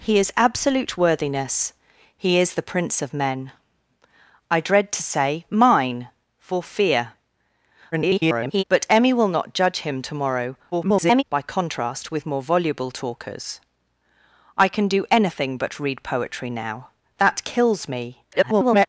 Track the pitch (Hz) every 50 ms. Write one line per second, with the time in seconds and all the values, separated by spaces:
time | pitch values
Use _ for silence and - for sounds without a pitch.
0 | - - 220 196 196 - - - 233 254 - - - 285 269 262 - - - 175
1 | 180 170 160 156 156 143 139 139 139 131 - - - - _ _ _ _ _ _
2 | _ _ _ _ - 185 175 180 180 185 - 165 - - - 180 175 - - -
3 | 151 131 - 143 139 135 131 131 131 135 - _ _ _ _ _ _ _ _ _
4 | _ _ _ _ _ _ _ _ _ _ 170 165 156 - 196 202 202 196 - -
5 | - - - 156 135 139 151 170 - _ - 214 247 254 220 156 131 127 120 120
6 | 123 117 _ _ _ _ _ _ _ - 185 180 170 - - - 202 175 139 120
7 | 117 113 _ _ _ _ _ _ _ _ _ _ _ _ _ _ - _ 165 160
8 | 156 180 190 208 165 160 135 117 117 135 - 196 190 _ 180 185 - - 214 220
9 | 240 254 262 240 226 196 175 151 - - _ - 185 180 180 - - 156 139 131
10 | 123 - 151 147 139 135 131 127 123 123 131 _ _ _ 175 170 165 190 208 185
11 | 170 170 240 262 277 _ - 143 - - - 190 180 160 - - 120 120 131 -
12 | - - 165 151 - 156 143 135 131 147 170 180 175 156 139 - 131 127 - -
13 | - 123 120 _ - 107 98 - - - - - _ _ _ _ _ _ _ _
14 | _ _ _ _ _ _ _ _ _ _ _ - 190 190 - 214 208 196 196 196
15 | - - - 233 208 170 - - 143 131 131 120 - - - - 147 139 135 -
16 | - - 143 123 120 - - - 131 120 120 117 110 113 107 120 127 - _ _
17 | _ _ _ _ 196 196 - - _ - - 240 240 233 214 175 - - 131 123
18 | 120 120 123 _ _ _ - - - - 220 208 269 254 220 202 196